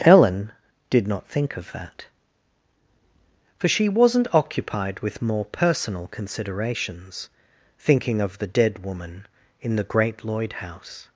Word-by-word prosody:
Ellen 110 - +8 0.4
did 120 -5 +3
not 100 -3 -4
think 145 -1 -2
of 90 - -10
that, - - -12 1.5
for - - +2
she 210 +4 +3
wasn't 240 +3 +4
occupied 105 - 0
with 105 - -5
more 110 -3 -1
personal 105 - -1
considerations, 100 -3 -6 0.5
thinking 125 -6 +2
of 100 -1 -3
the 105 - -4
dead 105 -1 +1
woman 90 0 -10 0.4
in 115 -2 -2
the 105 - 0
great 110 +2 0
Lloyd 110 0 -4
house. 90 -2 -12
110 Hz, 130 wpm, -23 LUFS, 95-125 Hz, 1.5 s, Ellen